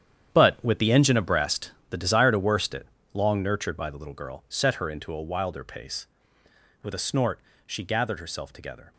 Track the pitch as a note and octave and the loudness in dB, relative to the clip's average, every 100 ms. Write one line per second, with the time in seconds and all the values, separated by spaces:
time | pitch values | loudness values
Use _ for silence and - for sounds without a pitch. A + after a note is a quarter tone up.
0 | _ _ _ - C3+ - A#2+ G#2 A2 C3 | _ _ _ 6 6 6 0 2 6 6
1 | C3+ A#2+ F#2 E2+ D2 - - - _ F2+ | 6 4 2 0 0 -4 -8 -18 _ -6
2 | F2+ A2 B2+ G#2+ G2 G#2 - C2+ - _ | 0 4 4 4 2 0 -2 -8 -14 _
3 | _ G2+ G#2 G#2 F#2+ G2+ - D#2+ D#2 C#2+ | _ -2 0 0 -2 -2 -4 -6 -8 -8
4 | D2 C#2 C#2 C2+ _ - C3+ - D#2+ D#2 | -14 -12 -12 -14 _ -2 -2 0 -6 -6
5 | - D#2 D#2+ F2+ F#2 D#2 - - - - | -8 -8 -4 -4 -4 -6 -12 -14 -12 -14
6 | - _ _ _ _ _ _ _ G#2+ F#2 | -14 _ _ _ _ _ _ _ -10 -6
7 | - C#3 A#2+ - _ _ - - F#2 A2 | -2 0 0 -2 _ _ -12 -10 -2 -2
8 | A#2 E2+ E2 - C#2 - C#2 A#1+ - | -2 -4 -8 -10 -12 -12 -14 -14 -20